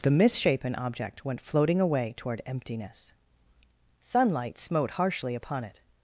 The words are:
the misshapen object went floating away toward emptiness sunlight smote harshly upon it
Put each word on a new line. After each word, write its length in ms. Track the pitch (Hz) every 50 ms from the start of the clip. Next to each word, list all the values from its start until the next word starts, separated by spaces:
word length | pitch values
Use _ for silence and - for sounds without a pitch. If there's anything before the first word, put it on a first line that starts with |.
| -
the 80 | 139
misshapen 600 | 143 156 202 240 - - - 170 139 127 - 127 127
object 500 | - 127 123 117 - 113 104 - - -
went 160 | 135 127 120
floating 380 | - - - 151 147 156 170 185
away 340 | 190 170 151 131 120 113 117
toward 240 | - - 127 117 104 -
emptiness 680 | - 131 127 - - 117 113 107 113 - - - - _ _ _ _ _ _ _ _ _ _ _ _ _ _ _ _ _ _
sunlight 580 | - - - 240 262 226 165 127 120 117 -
smote 360 | - - - 170 156 139 113
harshly 420 | - - 180 190 180 - - 127 120
upon 300 | 120 - - 147 131 120
it 180 | 101 - _ _ _ _ _